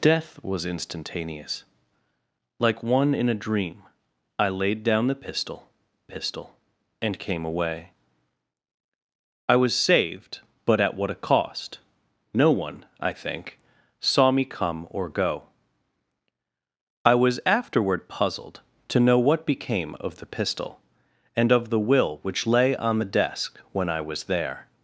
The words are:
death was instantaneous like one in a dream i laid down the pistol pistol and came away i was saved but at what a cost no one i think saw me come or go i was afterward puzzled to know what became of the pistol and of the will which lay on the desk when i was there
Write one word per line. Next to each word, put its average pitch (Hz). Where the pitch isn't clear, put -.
death 160
was 92
instantaneous 82
like 113
one 135
in 120
a 113
dream 104
i 104
laid 98
down 110
the 135
pistol -
pistol -
and 104
came 85
away 82
i 123
was 127
saved 98
but 110
at 101
what 98
a 90
cost -
no 143
one 80
i 92
think 82
saw 131
me 135
come 82
or 92
go 90
i 120
was 123
afterward 110
puzzled -
to -
know 123
what 151
became 92
of -
the -
pistol -
and 120
of 113
the 113
will 107
which -
lay 123
on 113
the 104
desk -
when 92
i 80
was 78
there 78